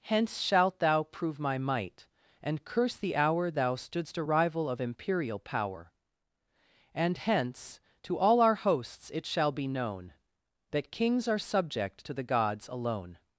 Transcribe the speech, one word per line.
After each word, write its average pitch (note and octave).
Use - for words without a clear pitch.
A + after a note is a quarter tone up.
Hence A3
shalt F#3
thou D#3
prove D#3
my C3+
might, B2+
and D3+
curse A#3+
the F#3
hour E3
Thou B2+
stood'st -
a E3
rival D#3
of B2+
imperial B2
power; F#2+
And F3
hence, C3+
to F3+
all A3
our A3
hosts D#3
it D#3
shall D3+
be C#3
known, G#2+
That D3
kings A#3
are G#3+
subject C3+
to C#3+
the B2+
gods A2
alone." A2